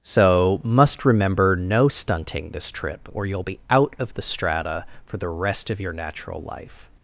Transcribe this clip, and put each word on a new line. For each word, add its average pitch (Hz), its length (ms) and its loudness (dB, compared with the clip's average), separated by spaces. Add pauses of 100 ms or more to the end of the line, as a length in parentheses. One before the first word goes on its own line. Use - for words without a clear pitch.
So 92 600 4
must 123 420 4
remember 98 500 4
no 101 320 2
stunting 82 640 -2
this - 220 -6
trip - 400 -10
or 101 140 -4
you'll 95 180 -4
be - 160 -10 (100)
out 135 300 4
of 123 140 -6
the - 80 -8
strata 80 640 -2 (200)
for 113 120 -10
the 92 120 -6
rest 92 400 -2
of 101 100 -4
your 92 140 -6
natural 82 480 -10
life." - 480 -14 (140)